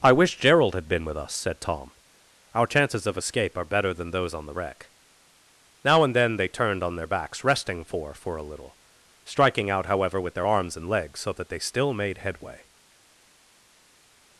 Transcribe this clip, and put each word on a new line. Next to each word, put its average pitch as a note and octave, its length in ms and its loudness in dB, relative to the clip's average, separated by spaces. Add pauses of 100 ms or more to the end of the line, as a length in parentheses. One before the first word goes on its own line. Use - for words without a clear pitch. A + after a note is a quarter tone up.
"I C3 100 8
wish F3 260 4
Gerald C3+ 340 6
had F2 140 -4
been E2 180 0
with D#2 120 -4
us," C#2+ 140 -8
said - 300 -4
Tom. C#2+ 300 -4 (640)
"Our A#2+ 100 4
chances C3+ 400 0
of G2 120 -2
escape F#2+ 380 -2
are F2+ 100 -4
better G2 280 0
than E2+ 160 -6
those F2+ 240 -2
on D#2 140 -10
the D2 80 -14
wreck." E2 380 -10 (920)
Now D#3+ 200 6
and B2+ 120 2
then A#2 220 4
they F#2+ 120 0
turned G2+ 340 0
on F2 140 -4
their D#2+ 100 -6
backs, E2 360 -6
resting G2 400 0
for D2+ 300 -8
for E2+ 240 -8
a D#2 60 -8
little; C#2+ 340 -16 (480)
striking A#2 460 2
out, F#2+ 160 0
however, F#2+ 340 2
with F2+ 140 -6
their F2+ 120 0
arms F#2+ 300 2
and E2+ 140 -10
legs, F#2 320 -4
so G2+ 140 -4
that - 140 -10
they E2+ 120 -10
still C3+ 320 -2
made G2+ 260 -4
headway. - 480 -10 (1700)